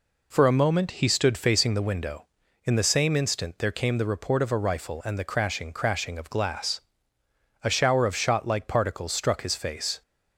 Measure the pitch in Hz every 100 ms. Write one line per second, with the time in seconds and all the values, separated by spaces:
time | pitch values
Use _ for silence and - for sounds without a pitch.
0 | _ _ _ - 135 131 151 170 180 -
1 | 127 - 135 117 120 110 120 104 101 92
2 | 76 73 _ _ _ _ - 113 104 143
3 | 156 151 139 - 85 - 107 - 123 120
4 | 107 101 - 131 127 117 101 85 - 82
5 | 110 101 90 - 101 - 82 - 117 95
6 | - 82 80 107 98 76 - - _ _
7 | _ _ _ _ _ _ 117 - 131 131
8 | 117 - - 117 117 107 - 120 98 -
9 | 85 - - 101 90 - 85 78 - -
10 | _ _ _